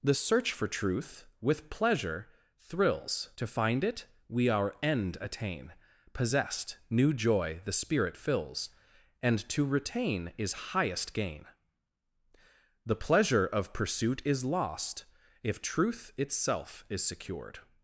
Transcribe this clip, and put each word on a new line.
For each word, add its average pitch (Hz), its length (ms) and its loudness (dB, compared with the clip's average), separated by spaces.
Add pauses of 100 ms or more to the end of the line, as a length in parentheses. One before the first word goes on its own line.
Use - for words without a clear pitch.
The 139 120 4
search 247 360 4
for - 160 -2
Truth 101 600 -2 (140)
with 151 280 0
pleasure 117 580 0 (300)
thrills; - 800 0
To 123 100 -4
find 120 380 2
it, 226 240 -4 (220)
we 123 180 4
our 101 340 2
end 117 380 0
attain 87 540 -6 (400)
Possessed, - 640 0 (120)
new 127 220 4
joy 101 540 2
the 98 80 0
spirit 110 420 0
fills, 80 540 -2 (520)
And 117 280 2
to 147 160 2
retain 135 720 -2
is - 340 -4
highest 127 400 0
gain. 85 360 -4 (1400)
The 110 100 2
pleasure 151 500 4
of 104 280 -2
pursuit 117 500 0
is 139 180 0
lost 131 600 -4 (400)
If 104 160 -2
truth - 560 -2
itself - 720 -2
is 98 160 -2
secured. - 560 -6 (240)